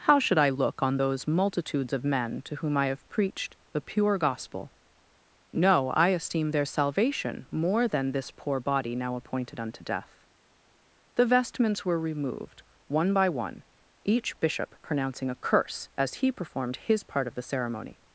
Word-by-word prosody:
How 295 - +9
should 190 - +4
I 145 -2 +7
look 135 0 -1
on 135 0 +2
those 135 0 0
multitudes 165 -6 0
of 135 -1 -2
men 130 -5 0
to 150 - -7
whom 150 -2 -1
I 140 0 +4
have 135 0 -4
preached 200 -3 -2 0.2
the 150 - -1
pure 205 +6 +2
gospel? 145 -7 -2 0.8
No; 170 -7 +5
I 165 +7 +5
esteem 165 -4 0
their 145 -2 +2
salvation 145 - 0
more 200 +9 +2
than 135 -6 0
this 135 -2 -3
poor 135 -2 -3
body, 135 -3 0
now 125 0 -3
appointed 125 0 -6
unto 115 -1 -7
death." - - -6 0.9
The 245 - +6
vestments 240 -3 +3
were 175 -3 +1
removed 150 -4 -5 0.3
one 160 +6 +2
by 190 -1 +5
one, 130 -10 -4 0.4
each 225 +3 0
bishop 160 -1 -1
pronouncing 135 -3 -2
a - - -4
curse - - +1
as 135 -1 -1
he 265 0 +4
performed 135 - -5
his 220 -2 +1
part 140 -2 -2
of 125 - -7
the 125 0 -7
ceremony. 120 -5 -4
145 Hz, 170 wpm, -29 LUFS, 135-190 Hz, 0.9 s, How